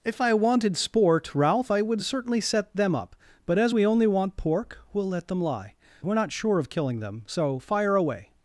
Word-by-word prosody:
"If 230 -1 -4
I 240 -3 +3
wanted 220 -4 +3
sport, 165 -7 +2
Ralph, 215 - +2
I 205 0 +2
would 225 -1 -2
certainly 240 +2 -2
set 210 -1 -1
them 195 -4 +2
up; 90 -10 -8 0.3
but 175 +3 +2
as 235 +1 +3
we 210 -3 +4
only 220 +1 +4
want 195 -2 0
pork, 170 +8 -3
we'll 200 -2 -2
let 175 -2 -5
them 185 -1 -3
lie. 115 - -4 0.3
We're 205 +4 -1
not 220 -1 0
sure 210 -5 0
of 135 -7 -3
killing 130 -8 -3
them; 105 +2 -10
so, 140 - -2
fire 200 +7 0
away." 150 - -2
195 Hz, 215 wpm, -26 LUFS, 160-220 Hz, 0.3 s, we